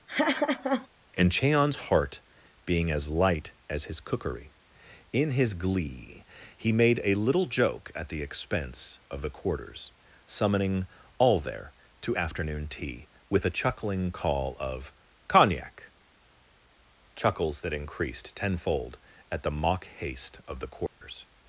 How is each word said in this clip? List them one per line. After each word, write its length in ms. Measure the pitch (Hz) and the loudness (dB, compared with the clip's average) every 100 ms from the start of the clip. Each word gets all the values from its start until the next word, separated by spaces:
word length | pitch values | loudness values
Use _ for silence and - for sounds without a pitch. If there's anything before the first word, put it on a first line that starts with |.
| - - 320 262 294 262 262 262 - _ _ - | -6 0 2 2 0 0 0 0 -2 _ _ 2
And 140 | 90 | 4
Cheon's 440 | - 135 151 147 143 - | 4 4 4 4 2 2
heart 340 | 87 71 - _ - - _ | 2 2 -6 _ -20 -20 _
being 260 | - 85 85 | -2 0 2
as 180 | 76 73 | 0 0
light 440 | 80 95 80 - - - | 2 2 2 -4 -14 -8
as 160 | 73 | -4
his 160 | - 78 | -4 -6
cookery, 500 | - 120 - 62 67 _ _ - - - - | -4 -4 -4 -8 -14 _ _ -20 -20 -20 -4
in 180 | 123 156 | 0 2
his 220 | 131 120 | 2 2
glee 720 | 90 92 95 76 64 57 - - - - - | 2 0 0 -2 -8 -16 -20 -20 -20 -20 -2
he 160 | 113 | 2
made 260 | 110 117 117 | 6 6 4
a 120 | 104 | 2
little 300 | 98 110 160 | 2 2 2
joke 440 | 160 123 110 57 - | 0 2 2 0 -10
at 140 | - 80 | -10 -6
the 120 | 80 | -6
expense 760 | 71 - - 90 65 - - - _ | -4 -6 -2 -4 -2 -2 -4 -4 _
of 120 | 71 | -8
the 80 | 69 | -6
Quarters, 640 | - 95 78 - - - _ - - | -4 -4 -4 -6 -14 -16 _ -20 -20
summoning 640 | - - 107 101 98 95 92 - - - | -2 2 2 2 2 0 -4 -12 -20 2
all 220 | 127 92 | 4 4
there 340 | 67 52 50 _ - _ | 0 -8 -12 _ -20 _
to 160 | - 101 | -4 -2
afternoon 500 | 85 - 78 76 73 | -2 -4 -4 -4 -6
tea 400 | - 73 60 73 - _ | -6 -8 -10 -16 -20 _
with 160 | - | 0
a 60 | 98 | 2
chuckling 600 | - 131 - 107 95 90 | 0 -2 -2 -4 -2 -2
call 460 | - 82 71 67 - | -2 0 0 -2 -4
of 340 | 67 65 65 - _ _ - | -6 -6 -10 -18 _ _ 4
"Cognac!" 600 | 190 120 69 - - - _ _ _ _ _ _ _ _ _ _ _ _ | 6 6 4 -6 -18 -20 _ _ _ _ _ _ _ _ _ _ _ _
chuckles 460 | - 110 - 82 76 | 0 0 2 -2 0
that 120 | 85 | -4
increased 640 | 76 73 - 76 - - | -4 -6 -4 -4 -2 -6
tenfold 640 | - 101 90 92 73 60 - - - - | -4 -2 0 0 -2 -2 -12 -20 -20 -8
at 120 | 76 | -4
the 80 | 76 | -4
mock 360 | 76 80 92 - | 0 0 0 -4
haste 540 | - 80 62 - - - | -10 -8 -2 -4 -4 -12
of 100 | 67 | -10
the 80 | 65 | -10
Quarters. 600 | - 90 _ - - - _ | -6 -8 _ -16 -16 -18 _